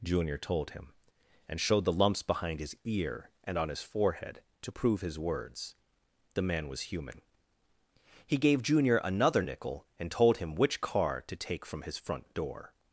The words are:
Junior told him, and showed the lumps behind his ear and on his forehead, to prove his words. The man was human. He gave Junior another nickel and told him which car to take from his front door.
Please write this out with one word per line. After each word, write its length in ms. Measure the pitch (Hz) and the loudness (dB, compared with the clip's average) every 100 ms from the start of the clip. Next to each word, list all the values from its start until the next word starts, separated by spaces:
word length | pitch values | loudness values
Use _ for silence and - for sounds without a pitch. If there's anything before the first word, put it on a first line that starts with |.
Junior 340 | 85 87 80 71 | 2 2 2 -4
told 340 | - 85 73 | -2 -2 -2
him, 220 | - - _ _ _ _ _ - | -10 -14 _ _ _ _ _ -10
and 120 | 80 | -4
showed 240 | - 104 | 2 4
the 60 | 92 | 4
lumps 320 | 87 101 98 | 4 4 4
behind 360 | - 87 85 80 | -2 -2 -2 -4
his 160 | 76 - | -8 -8
ear 460 | 113 104 78 60 - _ | -4 -2 -2 -6 -12 _
and 140 | - 85 | -4 -2
on 120 | 80 | -2
his 120 | 73 | -6
forehead, 600 | - 107 101 - - - _ _ | -6 2 2 0 -10 -14 _ _
to 100 | - | -12
prove 300 | - 123 101 | 0 2 2
his 180 | 90 78 | -2 -4
words. 560 | 82 73 58 - - _ _ _ _ _ _ | -2 -2 -6 -12 -14 _ _ _ _ _ _
The 80 | - | -4
man 240 | 92 82 73 | -2 -2 -4
was 220 | 67 - | -8 -6
human. 320 | 87 67 - _ _ _ _ _ _ _ _ _ - | -6 -8 -14 _ _ _ _ _ _ _ _ _ -20
He 120 | - 139 | -4 4
gave 240 | 147 143 | 4 4
Junior 360 | 123 151 135 117 | 4 4 6 4
another 440 | 92 95 143 127 | 2 2 4 4
nickel 440 | 73 - - - _ _ | 0 -4 -6 -8 _ _
and 120 | 85 | -6
told 260 | - 117 117 | 4 6 6
him 180 | 82 | -2
which 260 | 78 139 - | 0 0 0
car 420 | - 104 80 65 - | 0 2 0 -2 -8
to 80 | |
take 300 | - - 87 | -10 -6 -6
from 160 | - 78 | -6 -8
his 140 | - | -8
front 380 | - - 69 - | -10 -6 -6 -6
door. 380 | 87 73 64 - _ _ | -6 -6 -6 -14 _ _